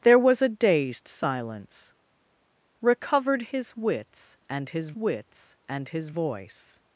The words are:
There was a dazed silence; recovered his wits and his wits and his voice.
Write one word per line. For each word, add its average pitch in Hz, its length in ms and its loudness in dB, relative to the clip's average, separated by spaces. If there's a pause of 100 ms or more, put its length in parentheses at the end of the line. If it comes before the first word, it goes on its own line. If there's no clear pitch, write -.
There 240 140 8
was 254 240 4
a 262 80 2
dazed 160 580 0
silence; 117 840 -6 (880)
recovered 247 720 2
his 262 240 -6
wits 185 640 -6 (100)
and 139 220 -6
his 160 240 -6
wits 180 640 -6 (100)
and 139 220 -8
his 160 220 -8
voice. 147 720 -8 (160)